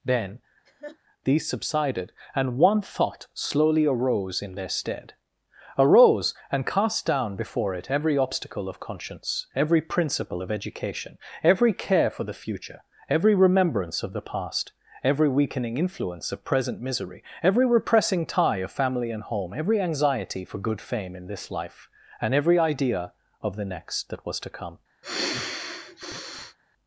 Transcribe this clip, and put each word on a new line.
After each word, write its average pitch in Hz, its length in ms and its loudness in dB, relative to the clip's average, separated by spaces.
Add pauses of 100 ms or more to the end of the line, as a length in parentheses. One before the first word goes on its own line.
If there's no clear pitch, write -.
Then, 113 360 -2 (840)
these 147 240 2
subsided; 131 640 -2 (220)
and 131 220 0
ONE 196 260 6
THOUGHT - 520 -4
slowly 156 500 2
arose 120 560 0
in 95 140 -8
their 95 140 -6
stead - 460 -6 (640)
arose, 147 540 6 (180)
and 135 140 0
cast - 400 0
down 123 320 0
before 107 380 -2
it 90 160 -8
every 151 260 2
obstacle 127 500 -2
of 95 120 -8
conscience, - 760 -8
every 151 240 4
principle 151 640 -2
of 92 80 -6
education, - 680 -6 (240)
every 190 300 6
care 156 360 2
for - 140 -4
the 104 140 -6
future, - 480 -8 (260)
every 180 240 4
remembrance 180 720 4
of 95 80 -6
the 104 80 -4
past, - 500 -6 (320)
every 143 260 4
weakening 127 480 0
influence 101 540 -2
of - 140 -8
present 120 360 -2
misery, 120 440 -6 (180)
every 208 240 4
repressing 220 580 4
tie 147 340 2
of 92 120 -4
family 127 400 -2
and 107 140 -6
home, 95 280 -4
every 180 280 0
anxiety 139 640 0
for - 140 -8
good 107 220 -2
fame 92 360 -6
in 90 100 -10
this 98 240 -8
life, 85 380 -8 (320)
and 117 120 0
every 151 240 4
idea 139 560 0 (300)
of 101 140 -2
the 104 80 -4
next - 460 -6
that - 140 -8
was 87 140 -6
to - 120 -10
come. 85 280 -10 (2000)